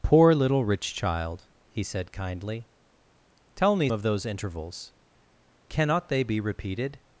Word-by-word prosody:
"Poor 165 +2 +9
little 135 -3 +3
rich 100 -2 -1
child!" 85 +1 -3 0.2
he 105 - -5
said, 95 -2 -6
kindly 100 +4 -7 0.9
"Tell 200 +2 +4
me 155 -7 +2
of 110 -2 -2
those 105 0 0
'intervals'! 90 -5 -8 0.8
Cannot 155 +3 +1
they 135 -3 +1
be 110 -4 -1
repeated? 110 +6 -5
110 Hz, 135 wpm, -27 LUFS, 95-140 Hz, 0.9 s, Poor